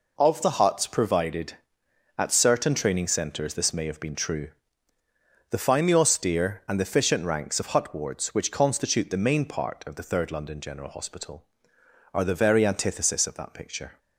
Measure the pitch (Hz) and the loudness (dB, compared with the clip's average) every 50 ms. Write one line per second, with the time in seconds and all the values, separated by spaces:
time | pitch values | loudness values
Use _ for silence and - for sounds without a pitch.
0 | _ _ _ - 143 156 156 - - - - - 104 98 - - - - - - | _ _ _ 4 4 4 4 4 0 0 4 4 4 4 4 0 -6 -2 0 0
1 | 117 101 101 87 82 82 80 82 80 - - _ _ _ _ _ _ _ _ _ | 2 2 2 0 0 0 -4 -6 -6 -8 -12 _ _ _ _ _ _ _ _ _
2 | _ _ _ - 101 - - - - 120 120 120 - 156 143 - - 107 92 92 | _ _ _ -4 -2 0 2 4 4 4 4 4 2 0 0 2 2 0 0 2
3 | 87 - - - 82 76 - - 76 76 - - 87 - - 85 80 78 76 - | 0 0 -2 -2 -2 -6 -6 -6 -8 -6 -4 -2 -2 -2 -2 -2 -4 -6 -6 -6
4 | - 78 73 - - - 85 76 71 71 _ _ _ _ _ _ _ _ _ _ | -8 -8 -6 -6 -4 -4 -4 -4 -6 -8 _ _ _ _ _ _ _ _ _ _
5 | _ _ _ _ _ _ _ _ _ _ - - - - 131 139 165 180 170 165 | _ _ _ _ _ _ _ _ _ _ -6 -2 2 2 2 4 4 4 4 4
6 | 156 - - - - 92 85 82 90 95 101 - _ - 98 95 95 - - 147 | 6 4 2 2 0 0 2 2 0 0 -2 -6 _ -4 -2 -2 -2 2 2 2
7 | 127 - 151 101 82 87 80 76 71 - - - - - - 147 - - - 78 | 2 2 0 0 0 -2 -4 -4 -4 -4 -4 -4 -4 0 0 0 0 0 -8 -8
8 | 76 69 65 - - - _ 110 - - - - 143 143 - - - - - 120 | -6 -8 -6 -8 -8 -2 _ -2 -2 -2 0 2 2 2 2 -2 -2 0 0 -2
9 | 98 - 92 95 101 123 147 151 139 - - - 65 - - _ - - 73 - | 0 0 -2 0 2 2 2 0 -2 -4 -4 -6 -6 -6 -8 _ -14 -14 -12 -12
10 | - - 104 90 82 - 82 76 76 73 76 73 71 76 71 69 69 67 - - | -8 -4 -2 -2 -2 -2 -6 -8 -8 -8 -10 -10 -10 -12 -12 -12 -14 -12 -12 -12
11 | - - - 73 - - 73 73 _ _ _ _ _ _ _ _ _ _ _ _ | -12 -12 -12 -14 -14 -14 -16 -18 _ _ _ _ _ _ _ _ _ _ _ _
12 | _ _ - 95 95 92 92 82 113 107 107 113 107 101 95 - - 104 - - | _ _ -2 -2 0 0 2 4 6 6 6 6 6 4 2 0 -2 -2 -2 0
13 | - - - 71 - - - - - - _ - - - - - 73 69 - _ | -2 -2 0 0 -4 -4 -4 -12 -14 -14 _ -16 -14 -12 -12 -12 -12 -12 -16 _
14 | _ _ _ | _ _ _